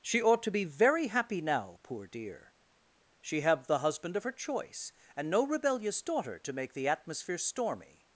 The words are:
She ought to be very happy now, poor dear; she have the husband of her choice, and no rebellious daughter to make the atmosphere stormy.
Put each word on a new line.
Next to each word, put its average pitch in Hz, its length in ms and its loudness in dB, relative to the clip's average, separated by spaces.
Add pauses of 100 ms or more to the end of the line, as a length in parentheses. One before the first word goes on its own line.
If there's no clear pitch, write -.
She 233 200 0
ought 226 220 6
to 220 80 0
be 202 140 0
very 247 420 4
happy 220 340 -2
now, 117 420 -2
poor 101 240 -8
dear; 110 480 -10 (640)
she 156 220 -2
have 151 260 2
the 143 180 2
husband 170 300 -2
of 208 80 -2
her 247 80 -4
choice, - 600 -8 (240)
and 147 140 -4
no 214 160 4
rebellious 262 560 0
daughter 175 380 -4
to 139 140 -8
make 131 200 -6
the 135 140 -2
atmosphere 160 500 -4
stormy. 160 800 -6